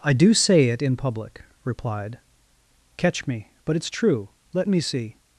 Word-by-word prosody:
I 145 -2 +3
do 175 - +7
say 175 - +6
it 120 +4 -3
in 130 -3 0
public," 115 -4 -7 0.2
replied. 110 -1 -7 0.8
"Catch 175 -4 -1
me! 115 -7 -7
But 155 - -1
its 165 -1 -3
true. 155 - 0 0.2
Let 185 +2 -1
me 190 -4 +2
see! 125 -6 -5
130 Hz, 165 wpm, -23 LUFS, 115-170 Hz, 0.8 s, do